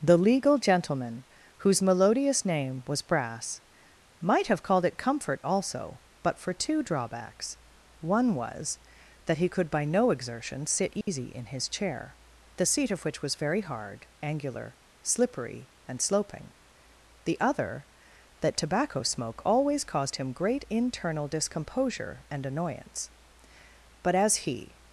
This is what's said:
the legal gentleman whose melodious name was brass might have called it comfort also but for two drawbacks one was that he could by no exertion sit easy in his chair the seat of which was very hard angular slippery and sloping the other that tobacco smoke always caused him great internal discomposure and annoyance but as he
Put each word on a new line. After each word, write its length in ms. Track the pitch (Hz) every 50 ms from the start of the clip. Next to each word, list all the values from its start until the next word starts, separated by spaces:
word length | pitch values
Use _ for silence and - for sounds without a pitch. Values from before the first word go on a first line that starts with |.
| 151
the 140 | 151 175
legal 400 | 170 185 214 247 269 - 277 294
gentleman 680 | 254 - 208 185 180 165 - 147 135 123 117 117 131 131 _ - - - - -
whose 220 | - - 196 190 -
melodious 640 | 190 190 185 180 190 202 226 269 277 277 262 - -
name 380 | 196 165 147 135 131 131 131 123
was 160 | - 147 - -
brass 580 | - 175 151 123 113 117 113 - - - - - - - - - - - - - _ - -
might 280 | 165 175 247 359 403
have 160 | - 208 - -
called 200 | - 190 185 175
it 140 | 170 -
comfort 420 | - - 247 285 285 - - 135 - -
also 560 | 139 185 196 185 - - - - 80 - - - - - - -
but 160 | 175 - -
for 140 | - 185 180
two 280 | - - - 311 311
drawbacks 760 | 262 - - 135 120 110 120 117 110 110 - - - - - - - - - - - - - -
one 340 | - 160 196 226 254 247 190
was 460 | 127 117 113 - - - - - - - - - - - - - - -
that 140 | - 160 151
he 100 | 175 175
could 200 | - - 180 147
by 140 | - 151
no 280 | 147 147 160 196 247 247
exertion 560 | 160 127 123 123 117 117 - - - 135 151
sit 260 | - - - 196 - -
easy 300 | 202 - 214 170 135 123
in 220 | - - 127 120
his 200 | - 139 127 -
chair 480 | - - - 208 185 135 113 - 131 - - - - - - - - -
the 100 | - 180
seat 280 | - - - 285 -
of 120 | 202 160 -
which 160 | 160 151 -
was 140 | - 139 -
very 260 | - 151 147 170 214
hard 460 | 202 160 135 110 107 117 - - - - - -
angular 540 | - 147 156 151 147 135 117 117 113 110 - _ _ _ _ _
slippery 680 | - - - - 247 - - - 120 110 107 117 131 - - - -
and 160 | - 127 123
sloping 520 | - - 196 202 208 - - - - - - - - - - - - - - - - - - - -
the 120 | 170 160 -
other 440 | - 247 294 - 123 92 113 139 - - - - - - - - - - - -
that 180 | - 151 -
tobacco 460 | - - 147 180 220 285 - - 135
smoke 400 | 131 - - - 120 113 113 - -
always 380 | 180 214 254 277 285 294 285
caused 320 | - - - 151 139 135 -
him 160 | - 135 131
great 320 | 127 - 170 208 254 277 - -
internal 580 | 208 226 247 247 - - - 170 156 156 147
discomposure 960 | 143 160 156 - - - 165 151 - - 254 269 254 - - - - - 127 - -
and 140 | 147 143 135
annoyance 680 | 135 135 156 175 165 127 - - - - - - - - - - - - - - - - - - - - - - - - -
but 140 | - 175 180
as 220 | 185 202 214 -
he 400 | - - 165 127 104 - - - - - -